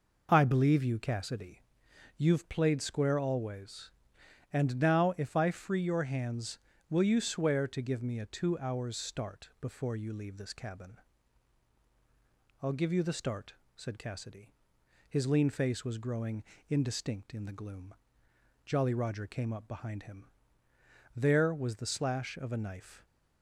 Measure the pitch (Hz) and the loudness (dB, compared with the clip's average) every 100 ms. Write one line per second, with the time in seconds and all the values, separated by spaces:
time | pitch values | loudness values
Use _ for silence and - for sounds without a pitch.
0 | _ _ - 160 139 131 139 151 131 113 | _ _ 6 6 8 6 6 4 2 -2
1 | - 107 - 113 92 - _ _ _ - | -2 -4 -4 -8 -8 -18 _ _ _ -20
2 | - - 151 170 - - 156 143 - - | -20 0 4 4 0 2 4 2 -2 0
3 | 139 143 135 131 110 98 98 - - _ | 2 2 0 -2 -2 -8 -14 -16 -18 _
4 | _ _ - - _ 143 139 123 160 160 | _ _ -20 -20 _ 2 2 4 4 6
5 | 175 180 139 160 170 - - 190 175 170 | 4 2 -2 2 2 0 -2 -2 0 0
6 | 139 135 120 117 117 - _ _ _ 160 | 0 -2 -2 -4 -6 -12 _ _ _ 2
7 | 202 226 - - 160 139 139 - 123 123 | 4 4 0 0 2 2 0 -4 -2 -2
8 | 120 117 107 - 175 165 131 127 123 113 | -2 -4 -6 -2 -2 0 -2 -4 -4 -6
9 | - - 104 98 - _ 131 - 127 113 | -8 -6 -8 -10 -20 _ -10 -6 -4 -4
10 | 110 107 104 98 98 - 117 92 90 113 | -6 -6 -10 -12 -14 -10 -10 -12 -16 -20
11 | _ _ _ _ _ _ _ _ _ _ | _ _ _ _ _ _ _ _ _ _
12 | _ _ _ _ _ _ 135 135 165 180 | _ _ _ _ _ _ -4 0 0 2
13 | 170 - 131 101 - - _ - - 107 | 0 -2 -4 -4 -8 -20 _ -10 -10 -8
14 | 120 95 - 98 104 _ _ _ _ _ | -8 -10 -12 -18 -20 _ _ _ _ _
15 | _ 147 131 147 143 - 131 120 127 113 | _ -2 4 4 4 2 0 0 -4 -4
16 | 123 117 113 110 - - _ 147 123 - | -4 -2 -2 -4 -10 -20 _ 0 0 -2
17 | - 104 - 110 104 101 104 98 95 - | -4 -6 -8 -10 -8 -8 -10 -10 -14 -18
18 | _ _ _ _ _ _ - 143 127 120 | _ _ _ _ _ _ -2 2 2 2
19 | 117 104 104 - 117 110 110 107 117 104 | 0 -2 -6 -4 -2 -4 -8 -8 -6 -8
20 | - 98 101 _ _ _ _ _ _ - | -10 -16 -20 _ _ _ _ _ _ -20
21 | _ 117 143 147 160 156 127 107 120 - | _ 0 4 6 4 2 -4 -4 -6 -2
22 | 139 127 131 - 127 117 107 92 - - | -2 -2 -6 -8 -4 -4 -4 -8 -16 -20
23 | _ _ _ _ | _ _ _ _